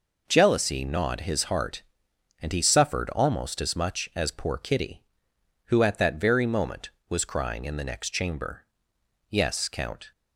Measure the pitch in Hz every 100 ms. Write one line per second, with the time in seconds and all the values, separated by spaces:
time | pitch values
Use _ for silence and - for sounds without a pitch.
0 | _ _ _ 156 196 101 - 67 67 80
1 | 71 60 80 73 - 90 52 - _ _
2 | _ _ _ _ 82 87 - 147 147 62
3 | 60 - 147 90 62 - 73 85 87 -
4 | - 85 76 - 80 67 - 135 - -
5 | _ _ _ _ _ _ _ 117 110 -
6 | 85 76 104 123 120 113 71 - - _
7 | _ 85 - 78 62 57 65 73 67 -
8 | - - 92 78 - - _ _ _ _
9 | _ _ _ 104 76 - - - 60 -
10 | - _ _